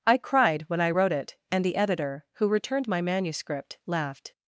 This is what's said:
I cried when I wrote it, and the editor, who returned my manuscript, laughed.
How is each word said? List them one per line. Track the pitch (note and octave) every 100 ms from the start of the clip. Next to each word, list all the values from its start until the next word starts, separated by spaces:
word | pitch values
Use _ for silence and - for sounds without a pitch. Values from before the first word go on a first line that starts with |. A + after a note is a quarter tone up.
I | - B3+
cried | - C4+ A3 D#3
when | D#3 E3+
I | E3+
wrote | F3 F#3+
it, | D3 - - _
and | F#3
the | F#3
editor, | F3+ G3+ F3 C#3+ C#3 _
who | - G#3
returned | G#3 - C4+ A#3+
my | F3
manuscript, | F3 F#3+ F3+ D#3 - C#3+ - -
laughed. | - E3+ D3 C#3 - _ _